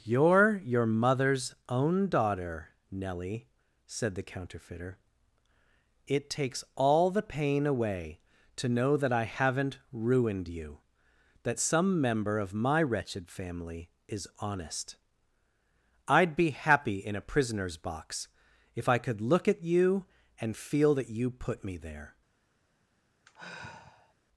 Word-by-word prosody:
"You're 180 - +6
your 120 -1 +1
mother's 130 +3 +2 0.2
own 160 +10 +1
daughter, 90 - -1 0.2
Nellie," 95 +2 -8 0.4
said - - -4
the - - -7
counterfeiter; 90 0 -13 1.1
"it 140 +1 -1
takes 140 -4 -4
all 150 +7 +5
the 215 +3 +1
pain 145 -3 -1
away 100 - -2 0.4
to - - -3
know 125 +4 +3
that 140 -3 0
I 115 -1 +1
haven't 135 +3 0
ruined 115 -6 0
you 80 -3 -12 0.6
that 120 -1 -3
some 165 +7 +3
member 110 -4 0
of 100 -3 -5
my 130 +10 +2
wretched 100 - -3
family 85 -2 -11 0.2
is 105 -6 -7
honest. 95 -8 -7 1.1
I'd 160 +3 +6
be 170 0 +3
happy 145 -6 +3
in 105 +1 -7
a 100 - -9
prisoner's 105 - -1
box 80 -1 -8 0.5
if 115 +2 -4
I 125 - +6
could 115 -3 -5
look 175 - +2
at 200 -3 +2
you 180 +3 +3 0.3
and 110 -2 -5
feel 150 0 +3
that 130 -4 -4
you 120 +3 -2
put 120 -1 -8
me 95 -4 -8
there." 75 -3 -15
120 Hz, 125 wpm, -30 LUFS, 95-145 Hz, 1.1 s, You're